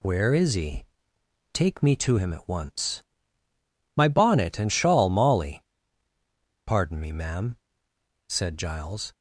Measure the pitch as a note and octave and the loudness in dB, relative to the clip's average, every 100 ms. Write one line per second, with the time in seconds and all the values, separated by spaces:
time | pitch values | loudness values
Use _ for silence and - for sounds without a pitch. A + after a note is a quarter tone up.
0 | F#2+ F2+ A2 D3+ F3+ G2+ D2+ - - _ | 0 0 2 2 2 0 -4 -8 -12 _
1 | _ _ _ _ _ - F#3 - C#3+ C#3 | _ _ _ _ _ 0 0 2 0 2
2 | - A#2 F2+ D#2+ - F2+ D2 - - - | 2 0 0 -6 -6 -6 -6 -8 -8 -8
3 | _ _ _ _ _ _ _ _ _ - | _ _ _ _ _ _ _ _ _ 0
4 | D3+ C#3+ A3+ B2+ E2 - G#2+ - - E3 | 2 4 4 4 2 -2 -2 0 2 4
5 | F#2+ F#2+ C3+ A2+ D2 C#2 _ _ _ _ | 4 4 4 2 0 -10 _ _ _ _
6 | _ _ _ _ _ _ - G#2+ E2 D#2 | _ _ _ _ _ _ -2 -2 -2 -4
7 | D#2 D#2+ D#2+ F2 A#2+ A#2+ _ _ _ _ | -6 -6 -6 -6 -6 -8 _ _ _ _
8 | _ _ _ - F2+ D#2+ E2+ D#2+ D#2+ G#2+ | _ _ _ -4 -4 -6 -8 -8 -10 -10
9 | - _ | -12 _